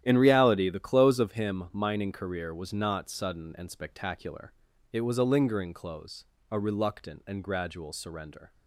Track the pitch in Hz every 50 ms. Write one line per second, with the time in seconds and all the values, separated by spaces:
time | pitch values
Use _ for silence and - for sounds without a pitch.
0 | _ 123 127 123 131 135 135 131 131 120 107 95 95 92 87 95 - - - 131
1 | 131 135 131 123 117 98 - 113 110 104 98 90 90 87 - 101 104 104 104 104
2 | 101 98 90 - 101 90 90 85 82 82 82 82 95 - 104 104 107 104 101 92
3 | - - - - 101 92 87 82 80 80 78 - 90 87 - _ 78 76 _ -
4 | - 95 85 _ - 87 71 - - - _ _ _ _ _ _ _ _ - 113
5 | 117 120 120 123 123 127 139 143 143 123 110 101 92 87 82 - - 87 80 78
6 | - - - - _ _ _ _ _ _ 110 104 101 107 104 101 107 104 - -
7 | - - 76 - _ - 101 98 90 95 98 92 87 85 80 90 80 76 73 -
8 | - 87 80 80 78 78 73 - - _ _ _ _